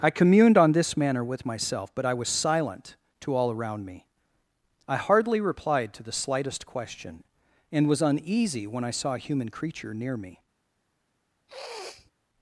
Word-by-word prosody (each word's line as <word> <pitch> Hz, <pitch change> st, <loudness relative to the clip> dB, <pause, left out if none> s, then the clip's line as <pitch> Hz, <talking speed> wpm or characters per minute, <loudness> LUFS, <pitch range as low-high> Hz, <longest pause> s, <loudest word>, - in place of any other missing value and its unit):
I 150 Hz, -, +7 dB
communed 200 Hz, +7 st, +7 dB
on 165 Hz, -3 st, +8 dB
this 165 Hz, 0 st, +1 dB
manner 135 Hz, -4 st, 0 dB
with 125 Hz, 0 st, -7 dB
myself, 100 Hz, -3 st, -4 dB
but 130 Hz, -1 st, -3 dB
I 125 Hz, -, 0 dB
was 120 Hz, -2 st, -6 dB
silent 160 Hz, -2 st, -1 dB, 0.3 s
to 140 Hz, -, -4 dB
all 125 Hz, -1 st, +1 dB
around 110 Hz, -3 st, -7 dB
me. 90 Hz, -1 st, -17 dB, 0.8 s
I 135 Hz, -, -1 dB
hardly 215 Hz, -, +3 dB
replied 150 Hz, -, -2 dB
to 115 Hz, -, -17 dB
the 115 Hz, -, -14 dB
slightest 135 Hz, +1 st, -3 dB
question, 85 Hz, -2 st, -11 dB, 0.5 s
and 150 Hz, -1 st, +2 dB
was 150 Hz, +2 st, +2 dB
uneasy 155 Hz, -, 0 dB
when 120 Hz, +4 st, -7 dB
I 120 Hz, -, -5 dB
saw 135 Hz, +3 st, -3 dB
a 125 Hz, -, -6 dB
human 135 Hz, -5 st, -4 dB
creature 115 Hz, -3 st, -9 dB
near 125 Hz, +4 st, -6 dB
me. 90 Hz, -5 st, -15 dB
130 Hz, 160 wpm, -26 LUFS, 115-155 Hz, 0.8 s, on